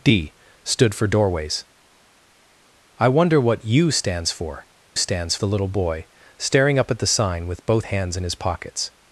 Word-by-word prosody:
"D 85 -9 +3 0.3
stood 115 -6 +3
for 110 - -1
doorways. 95 -7 0 1.3
I 120 - +4
wonder 160 +4 +5
what 115 -4 +1
U 145 +9 +3
stands 85 - 0
for?" - - -10 0.3
stands 85 -2 0
the 105 - -2
little 100 -1 -1
boy, 85 -5 -4 0.3
staring 140 0 +3
up 130 - +1
at 120 - -1
the 100 - -3
sign 90 -6 +1
with 90 0 -9
both 110 -1 +1
hands 95 -2 -4
in 90 - -5
his 85 - -3
pockets. - - -5
105 Hz, 165 wpm, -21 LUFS, 90-120 Hz, 1.3 s, wonder